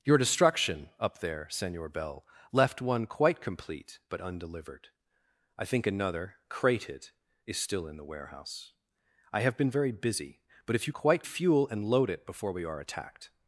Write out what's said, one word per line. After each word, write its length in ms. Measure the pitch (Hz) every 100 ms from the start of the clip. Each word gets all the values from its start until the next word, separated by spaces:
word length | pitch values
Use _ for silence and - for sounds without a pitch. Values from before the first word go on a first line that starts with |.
Your 140 | - 143
destruction 720 | 123 - 165 - - 78 76 _
up 200 | 110 -
there, 280 | 85 78 78
Senor 360 | - 95 85 80
Bell, 380 | 80 78 71 _ - -
left 300 | 127 131 -
one 240 | 127 120
quite 340 | 110 - 151 170
complete 600 | - 87 - 78 - - _
but 100 | 87
undelivered. 680 | 90 90 85 82 78 - - _ _ _ _ _ _ -
I 60 |
think 200 | 113 127
another, 520 | 107 98 95 82 92 _ _
crated, 600 | - 131 120 - 69 - _ _ _
is 140 | - 101
still 260 | - 98
in 120 | 80 76
the 80 |
warehouse. 680 | 73 76 71 71 73 - - _ _ _ _ _ _
I 100 | 104
have 160 | 127 120
been 120 | 139
very 220 | 135 139
busy, 500 | 107 120 101 69 - _ -
but 100 | -
if 120 | 117 -
you 60 |
quite 340 | - 147 165
fuel 420 | - - 175 147 139
and 160 | 107
load 260 | 104 127 127
it 160 | 87 -
before 260 | 98 101
we 120 | 90
are 140 | 82 76
attacked..." 520 | 73 - - - - _